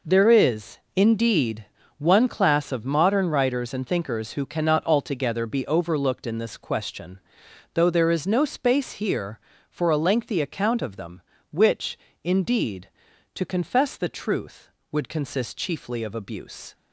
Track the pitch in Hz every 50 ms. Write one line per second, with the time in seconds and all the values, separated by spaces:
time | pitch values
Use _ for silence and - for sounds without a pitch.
0 | _ 151 175 190 202 220 233 220 180 131 110 107 - - - _ _ _ _ 185
1 | 202 220 226 185 233 233 220 165 127 113 110 107 104 _ _ _ _ _ _ _
2 | 143 160 185 214 247 247 - - 202 160 147 147 143 - 139 117 107 131 147 151
3 | 165 190 202 196 190 175 151 143 135 131 120 123 123 120 - 131 131 - 180 175
4 | 160 - 120 110 113 - - 143 139 - - 160 156 156 156 147 - - 160 143
5 | - - 139 123 131 120 113 117 117 110 139 135 120 - 147 175 165 170 160 147
6 | 139 135 127 _ - 120 113 113 113 113 - - - - 139 113 - - - -
7 | 90 85 92 95 _ _ _ - - - - - _ _ _ 165 170 175 160 170
8 | 165 165 170 160 139 190 214 247 302 - - - - 247 254 285 262 - - -
9 | - 208 147 113 98 101 110 _ _ _ _ _ _ _ _ - 175 170 156 151
10 | 160 175 214 240 - - 220 165 143 - - - 196 220 240 226 160 113 95 98
11 | 90 82 87 90 _ _ _ _ _ _ - 156 214 214 - _ - - - _
12 | _ _ _ _ _ 170 185 196 180 220 247 233 151 113 98 92 92 _ _ _
13 | _ _ _ _ _ _ _ - 180 - - 180 170 - - 247 285 269 - -
14 | - - - - - 226 190 123 80 73 - - _ _ _ _ _ _ - 151
15 | 131 _ - 160 143 - - 135 120 - - - - - 175 147 - - 123 117
16 | 113 107 101 113 101 - 113 90 67 - - - - - - _ _ _